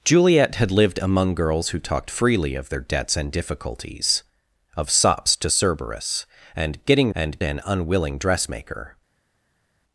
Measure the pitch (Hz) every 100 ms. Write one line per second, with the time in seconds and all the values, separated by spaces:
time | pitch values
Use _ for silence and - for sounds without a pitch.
0 | - 165 180 160 127 - 110 98 104 -
1 | 95 95 92 87 80 80 82 82 - 69
2 | - - 120 110 73 67 67 69 67 71
3 | 60 82 73 82 - - - 58 - -
4 | - - _ _ _ _ _ - 76 -
5 | 101 - - - 80 - 98 80 58 57
6 | - - - _ - - 78 76 - 139
7 | 127 85 78 73 80 71 - 98 82 92
8 | 76 69 95 90 - 57 - - - _
9 | _ _ _ _ _ _ _ _ _